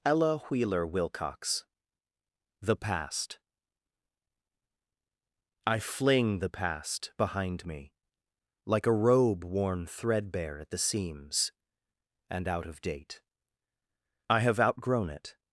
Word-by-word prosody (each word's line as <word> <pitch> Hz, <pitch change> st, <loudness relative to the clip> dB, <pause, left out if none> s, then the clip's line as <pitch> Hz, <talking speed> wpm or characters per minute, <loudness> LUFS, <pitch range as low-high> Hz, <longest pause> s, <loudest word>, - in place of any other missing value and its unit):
Ella 155 Hz, +1 st, +4 dB
Wheeler 105 Hz, -, +1 dB
Wilcox 85 Hz, 0 st, -2 dB, 1.0 s
The -, -, +2 dB
Past -, -, -3 dB, 2.3 s
I 110 Hz, 0 st, +3 dB
FLING 125 Hz, -4 st, +3 dB
the 95 Hz, 0 st, -2 dB
past 85 Hz, -5 st, -4 dB
behind 90 Hz, -3 st, -2 dB
me, 75 Hz, -4 st, -11 dB, 0.7 s
like 110 Hz, +2 st, +1 dB
a 115 Hz, -, +7 dB
robe 115 Hz, -3 st, +5 dB
Worn 90 Hz, -1 st, -2 dB
threadbare 95 Hz, -7 st, -2 dB
at 75 Hz, +1 st, -15 dB
the -, -, -5 dB
seams, 80 Hz, -8 st, +1 dB, 0.8 s
and 90 Hz, 0 st, -5 dB
out 85 Hz, -1 st, -2 dB
of 80 Hz, -2 st, -13 dB
date. -, -, -8 dB, 1.1 s
I 115 Hz, +1 st, +6 dB
have 120 Hz, -1 st, +3 dB
outgrown 120 Hz, -8 st, +3 dB
it. 75 Hz, -, -13 dB
95 Hz, 105 wpm, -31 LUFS, 85-115 Hz, 2.3 s, a